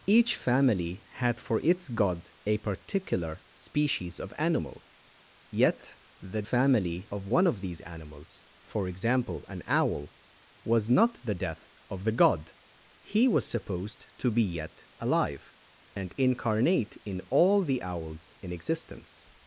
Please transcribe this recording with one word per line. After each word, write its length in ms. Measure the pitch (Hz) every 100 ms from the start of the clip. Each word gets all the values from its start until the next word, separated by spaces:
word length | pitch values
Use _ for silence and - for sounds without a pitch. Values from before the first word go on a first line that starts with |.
| -
Each 280 | 226 233
family 680 | - - 127 139 95 85 95 -
had 280 | - 123 117
for 200 | - 113
its 240 | 151 180 -
god 440 | 117 98 87 - - -
a 100 | -
particular 880 | 110 95 - 196 - 95 82 80 -
species 640 | - - 147 151 - 90 -
of 140 | 101 -
animal; 460 | 165 139 71 - - - - - - - -
yet 480 | 104 131 - - - - -
the 200 | 92 104
family 680 | 104 123 135 120 87 85 101
of 160 | 104 98
one 200 | 127 190
of 120 | 107
these 220 | 95 85
animals, 640 | 87 82 78 73 78 - - -
for 240 | - 110 92
example 580 | 90 113 127 120 82 -
an 140 | 95 -
owl, 460 | 143 139 78 73 - - - - -
was 260 | 104 117 107
not 300 | 139 233 -
the 100 | 117
death 360 | 92 87 82 - - -
of 140 | 95
the 80 | 101
god, 400 | 113 165 85 78 - - - - -
"he 260 | - 208 254
was 180 | 165
supposed 600 | - 92 - 90 101 - - -
to 120 | 127
be 120 | 110
yet 440 | 101 82 78 - - -
alive, 520 | 120 165 101 71 - - - - -
and 200 | 101 92 -
incarnate 800 | 131 127 117 107 139 185 104 -
in 160 | - 92 -
all 340 | 139 180 202
the 200 | 160 131
owls 520 | 92 87 80 80 - -
in 120 | 90
existence." 760 | 87 - 160 - - - - - -